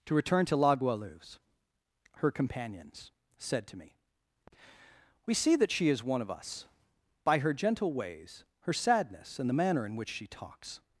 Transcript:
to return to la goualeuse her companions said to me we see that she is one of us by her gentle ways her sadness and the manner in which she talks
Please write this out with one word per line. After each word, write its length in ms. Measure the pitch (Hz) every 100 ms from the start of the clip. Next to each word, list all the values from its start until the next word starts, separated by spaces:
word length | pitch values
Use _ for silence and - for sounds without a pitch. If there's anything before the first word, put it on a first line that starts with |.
to 100 | -
return 300 | 151 - 185 180
to 80 |
la 200 | 147 143
goualeuse 640 | 135 127 110 104 82 - - _ _ _ _ _ _ _ -
her 140 | 151
companions 800 | - 131 131 117 95 110 - - _ _ _
said 280 | - 123 104
to 100 | 95
me 180 | - _ _ _ _ _ - _ - - - - _ _
we 80 | -
see 220 | 226 311
that 160 | 320 220
she 180 | - 160
is 140 | 127
one 180 | 120 127
of 80 | 104
us 380 | 85 - - - _ _ _ _ _
by 160 | - 156
her 140 | 151
gentle 400 | 139 208 226 190
ways 500 | 135 92 80 82 - _ _
her 120 | -
sadness 680 | 165 - 233 127 95 - -
and 100 | 123
the 40 |
manner 320 | 135 185 160
in 100 | 104
which 140 | 110 110
she 180 | - 104
talks 540 | - 87 - - - _ _